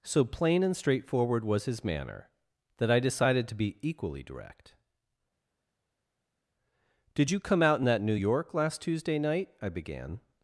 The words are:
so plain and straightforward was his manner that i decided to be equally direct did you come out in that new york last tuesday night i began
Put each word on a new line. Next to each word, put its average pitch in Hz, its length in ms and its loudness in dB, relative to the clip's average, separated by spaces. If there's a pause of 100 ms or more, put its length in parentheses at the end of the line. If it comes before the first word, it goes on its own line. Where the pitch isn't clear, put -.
so 139 220 2
plain 170 380 0
and 185 120 0
straightforward 123 680 0
was 104 220 0
his 120 180 -4
manner 67 480 -6 (460)
that 117 140 2
i 120 80 6
decided 127 480 2
to 113 80 -10
be 104 260 -2
equally 80 420 -6
direct - 520 -16 (2500)
did 143 160 4
you 196 100 0
come 180 220 2
out 151 180 4
in 131 60 2
that 117 180 4
new 107 140 2
york 107 400 0
last 156 280 -2
tuesday 160 380 -2
night 156 420 -2
i 101 80 -4
began 80 520 -8 (220)